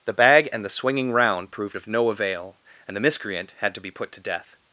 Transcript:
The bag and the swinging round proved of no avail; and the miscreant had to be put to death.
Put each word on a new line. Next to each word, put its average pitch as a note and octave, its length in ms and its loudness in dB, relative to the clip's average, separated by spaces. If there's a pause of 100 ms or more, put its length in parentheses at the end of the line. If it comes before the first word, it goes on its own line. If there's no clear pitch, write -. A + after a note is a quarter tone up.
The A2+ 80 -2
bag C#3 380 6
and G#2+ 140 -6
the G2 40 -4
swinging C3 420 -2
round G#2 400 2
proved G#2 260 -6
of G2 120 -10
no A#2 220 2
avail; G2 520 -4 (260)
and G2 80 -10
the G2+ 60 -2
miscreant G2+ 560 -2
had G2+ 180 -2
to G#2 60 -14
be F#2 100 -12
put - 220 -10
to G2+ 80 -20
death. F2 340 -8 (180)